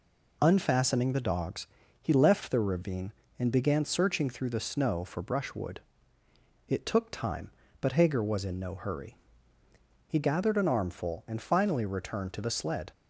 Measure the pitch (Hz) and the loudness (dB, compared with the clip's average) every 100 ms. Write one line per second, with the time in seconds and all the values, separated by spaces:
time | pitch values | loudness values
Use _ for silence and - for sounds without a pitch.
0 | _ _ _ _ 156 190 - 127 127 123 | _ _ _ _ 6 6 4 2 2 0
1 | 127 131 117 87 85 - - _ _ _ | 0 0 0 -2 -2 -8 -14 _ _ _
2 | - 139 151 202 - 127 104 90 92 92 | 2 6 6 4 0 0 0 -2 -4 -6
3 | 95 - _ - 120 127 139 147 147 - | -6 -10 _ -2 2 2 2 0 0 0
4 | 190 - 139 - 127 117 - - 131 87 | 0 0 -4 -2 -4 -4 -4 -2 0 0
5 | 104 - - 131 - - 98 95 _ _ | -4 -8 -4 -4 -4 -8 -8 -10 _ _
6 | _ _ _ _ _ _ _ 135 - 226 | _ _ _ _ _ _ _ -4 2 0
7 | 226 - 113 80 92 _ _ _ 135 131 | 0 -6 -4 -4 -10 _ _ _ 0 4
8 | 170 135 107 104 95 92 92 85 104 78 | 4 2 0 -2 -4 -6 -6 -6 -6 -6
9 | 69 - _ _ _ _ _ _ _ _ | -8 -18 _ _ _ _ _ _ _ _
10 | _ 156 143 156 214 208 185 120 90 - | _ 0 2 2 2 2 2 2 0 -2
11 | 87 87 - 113 - 175 208 139 104 95 | -6 -6 -6 -8 0 2 2 0 -2 -4
12 | - 107 95 - 113 - 151 135 - _ | -4 -6 -4 -4 -6 -4 -4 -4 -6 _